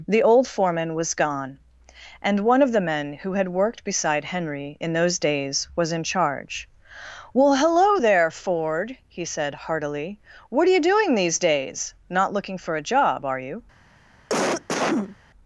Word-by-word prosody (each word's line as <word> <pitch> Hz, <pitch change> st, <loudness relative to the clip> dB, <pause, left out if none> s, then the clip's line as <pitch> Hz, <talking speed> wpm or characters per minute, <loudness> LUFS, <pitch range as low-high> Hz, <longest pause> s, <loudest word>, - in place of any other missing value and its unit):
The 220 Hz, +3 st, +3 dB
old 250 Hz, +3 st, +6 dB
foreman 165 Hz, -6 st, -1 dB
was 165 Hz, 0 st, -1 dB
gone 135 Hz, -2 st, -3 dB, 0.6 s
and 200 Hz, 0 st, +1 dB
one 245 Hz, +7 st, +5 dB
of 275 Hz, -, +2 dB
the 215 Hz, -2 st, +2 dB
men 150 Hz, -4 st, -3 dB
who 190 Hz, +6 st, -8 dB
had 195 Hz, -1 st, 0 dB
worked 195 Hz, +6 st, -2 dB
beside 155 Hz, -7 st, 0 dB
Henry 150 Hz, -4 st, -7 dB
in 165 Hz, 0 st, -4 dB
those 175 Hz, +2 st, +1 dB
days 140 Hz, -1 st, -1 dB
was 170 Hz, -1 st, 0 dB
in 165 Hz, -1 st, -3 dB
charge. -, -, -2 dB, 0.7 s
"Well, 280 Hz, +2 st, +6 dB
hello 340 Hz, +8 st, +4 dB
there, 180 Hz, -, +4 dB
Ford!" 170 Hz, +7 st, -4 dB
he 175 Hz, -2 st, -9 dB
said 150 Hz, -2 st, -4 dB
heartily. 150 Hz, +4 st, -6 dB, 0.3 s
"What're 320 Hz, +10 st, +3 dB
you 370 Hz, -, +5 dB
doing 375 Hz, -, +3 dB
these 175 Hz, -4 st, +2 dB
days? 150 Hz, -7 st, -1 dB
Not 185 Hz, +2 st, +1 dB
looking 195 Hz, -2 st, -5 dB
for 170 Hz, -3 st, -5 dB
a 150 Hz, -, -9 dB
job, 260 Hz, -, +2 dB
are 130 Hz, -1 st, -3 dB
you?" 130 Hz, -, -11 dB
175 Hz, 155 wpm, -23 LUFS, 155-220 Hz, 0.7 s, old